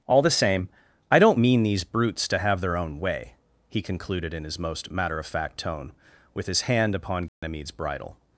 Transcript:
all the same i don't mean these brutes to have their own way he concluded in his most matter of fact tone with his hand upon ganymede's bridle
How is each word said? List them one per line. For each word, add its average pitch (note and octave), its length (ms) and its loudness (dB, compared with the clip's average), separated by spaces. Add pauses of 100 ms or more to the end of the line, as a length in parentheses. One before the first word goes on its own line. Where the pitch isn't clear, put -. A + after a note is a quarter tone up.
all C3 140 6
the D#3 100 4
same F#2+ 380 2 (400)
i D3 100 6
don't G3 200 8
mean A#2+ 260 6
these G2+ 220 2
brutes A2+ 440 -2
to F#2+ 100 0
have G2 220 0
their F2 160 0
own D#2 240 -4
way D2 340 -4 (320)
he A2 140 -4
concluded F2 520 -4
in D#2 120 -8
his D#2 140 -10
most E2 320 -6
matter E2 280 -2
of D#2 80 -10
fact D#2+ 300 -6
tone D2 340 -8 (420)
with G2 140 -6
his - 160 -2
hand A2+ 320 2
upon F2+ 280 -4
ganymede's D#2 500 -10
bridle C#2 440 -8 (220)